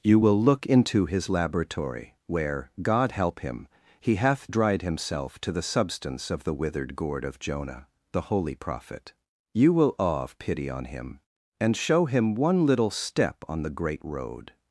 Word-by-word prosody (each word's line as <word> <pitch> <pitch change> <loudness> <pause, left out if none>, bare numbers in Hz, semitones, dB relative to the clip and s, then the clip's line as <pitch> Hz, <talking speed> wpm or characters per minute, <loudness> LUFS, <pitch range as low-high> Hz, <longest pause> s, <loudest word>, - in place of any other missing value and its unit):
you 110 0 +8
will 105 -2 +6
look 140 +3 +5
into 120 -7 +5
his 95 +2 -2
laboratory, 80 -8 -3
where, 75 -5 -3
God 120 +3 +3
help 85 -4 -2
him, - - -8 0.3
he 115 - +2
hath 135 +3 +2
dried 110 -3 +2
himself 85 -4 -5
to - - -4
the - - -3
substance 65 -1 -2
of - - -4
the 80 - -2
withered 70 -3 -5
gourd 75 -3 -4
of - - -8
Jonah, 70 -2 -7 0.2
the - - -2
holy - - -2
prophet. - - -10 0.4
You 170 - +7
will 155 -6 +4
awe 80 -7 0
of 65 - -13
pity 70 -5 -4
on 65 -1 -7
him, 65 -1 -12 0.4
and 110 +1 +3
show 165 +8 +3
him 120 -7 +2
one 165 +7 +3
little 120 -7 +4
step - - -1
on 80 -1 -4
the 80 - -5
great 75 +1 -5
road?" 75 -5 -9
85 Hz, 175 wpm, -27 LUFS, 70-115 Hz, 0.4 s, you